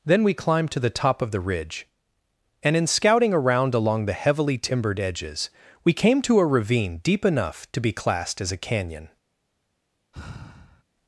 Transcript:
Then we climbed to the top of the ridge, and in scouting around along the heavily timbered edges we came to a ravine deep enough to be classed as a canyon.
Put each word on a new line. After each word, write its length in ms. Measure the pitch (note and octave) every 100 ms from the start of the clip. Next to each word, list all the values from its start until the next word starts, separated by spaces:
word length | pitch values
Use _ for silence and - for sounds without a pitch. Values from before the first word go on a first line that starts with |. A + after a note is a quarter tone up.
Then 200 | D3 G3
we 100 | G#3
climbed 380 | - - D#3+ D#3+
to 80 | D3
the 100 | A#2+
top 320 | - C3+ B2+
of 100 | A#2
the 80 | G#2
ridge, 480 | F2+ F2 D#2+ - - _ _ _ _ _ _ _
and 120 | D3
in 120 | E3 E3
scouting 460 | - G#3+ A#3 A#3
around 420 | F3 B2+ B2 C3
along 300 | A#2+ A2 A2
the 80 | G#2
heavily 440 | F#2 D3 D3 D3 B2+
timbered 420 | - B2+ G#2+ G2+
edges 520 | F#2+ F2 D#2 D2+ - _ - _
we 100 | E3+
came 280 | - G#3+ C4+
to 160 | B3 A3
a 60 |
ravine 560 | E3 C3 G#2 A#2+ F#2+ E2
deep 200 | D#3+ G#3
enough 480 | G3+ C#3+ F2 - -
to 100 | -
be 120 | A#2
classed 480 | - - F2+ F2 -
as 100 | F#2+
a 60 | F#2+
canyon. 540 | - A2 F2 D#2 D#2 _ _ _ _ _ _ _ _ _ _ - - - - - - _ _ _